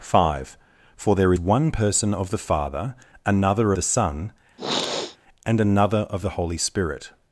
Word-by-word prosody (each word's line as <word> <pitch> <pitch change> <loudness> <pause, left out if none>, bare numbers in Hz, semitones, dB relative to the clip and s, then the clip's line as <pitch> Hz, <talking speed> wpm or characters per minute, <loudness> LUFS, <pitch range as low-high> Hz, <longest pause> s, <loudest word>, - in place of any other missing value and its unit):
Five, 70 -5 +1 0.4
For 105 - +2
there 95 -2 +4
one 125 - +2
person 105 -2 +1
of 95 -2 -4
the - - -2
Father, 75 - -3 0.3
another 100 +1 +3
the 90 - -3
Son, 90 +5 0 1.1
and 115 0 +2
another 105 +1 +3
of 100 -1 -6
the 100 -3 -5
Holy 85 -2 -4
Spirit. - - -3
100 Hz, 140 wpm, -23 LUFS, 90-105 Hz, 1.1 s, there